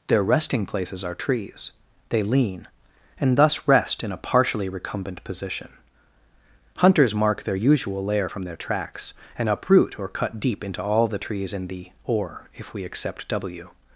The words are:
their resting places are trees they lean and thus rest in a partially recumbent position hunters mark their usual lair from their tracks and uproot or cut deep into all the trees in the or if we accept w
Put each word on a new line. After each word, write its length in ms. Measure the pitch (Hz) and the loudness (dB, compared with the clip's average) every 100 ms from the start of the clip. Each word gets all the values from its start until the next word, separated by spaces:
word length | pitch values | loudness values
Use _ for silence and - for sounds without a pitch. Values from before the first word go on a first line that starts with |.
| - | 4
their 160 | 113 | 2
resting 420 | 98 135 - 123 | 4 2 2 -2
places 380 | 98 98 90 92 | -2 -4 -4 -6
are 120 | 92 | -8
trees 560 | 87 - 123 98 - - _ _ _ _ | -6 -2 -2 -4 -10 -12 _ _ _ _
they 140 | 117 | -2
lean 440 | 104 135 113 90 - _ _ _ _ - | 2 2 0 -4 -16 _ _ _ _ -2
and 180 | 131 123 | 2 6
thus 300 | 151 - - | 4 4 4
rest 360 | 131 - - | 4 4 -6
in 80 | 107 | -6
a 60 | 92 | -8
partially 500 | - 127 127 110 95 | 2 2 2 -2 -4
recumbent 560 | 92 - 101 95 90 | -6 -6 -6 -6 -8
position 460 | - 92 95 - - - _ _ _ _ _ _ _ _ _ - | -8 -6 -6 -8 -12 -20 _ _ _ _ _ _ _ _ _ 4
hunters 380 | 190 185 123 | 6 6 4
mark 280 | 107 107 104 | 4 2 0
their 120 | - | -2
usual 500 | 95 117 147 - 98 | 0 4 2 2 -4
lair 260 | 98 104 92 | 0 0 -2
from 160 | 98 | -6
their 140 | 92 82 | -8 -10
tracks 560 | - 101 82 - - - - - | -4 -4 -4 -8 -10 -10 -18 -4
and 100 | 113 | -2
uproot 500 | 101 - 185 101 - | -2 6 6 6 -2
or 100 | 98 | -8
cut 300 | - 117 110 | -4 -4 -2
deep 240 | 131 101 | -4 -2
into 200 | 98 92 | -6 -4
all 240 | 98 110 113 | 0 2 2
the 120 | 104 | -2
trees 340 | - 101 95 | -4 -4 -4
in 140 | 98 92 | -4 -6
the 240 | 92 90 _ | -8 -12 _
or 460 | - 110 90 - - | -2 -2 -2 -10 -18
if 220 | - - | -16 -12
we 100 | 104 | -8
accept 420 | 90 - 98 - - | -6 -4 -4 -6 -6
w 420 | 107 92 87 85 _ _ | -4 -4 -10 -16 _ _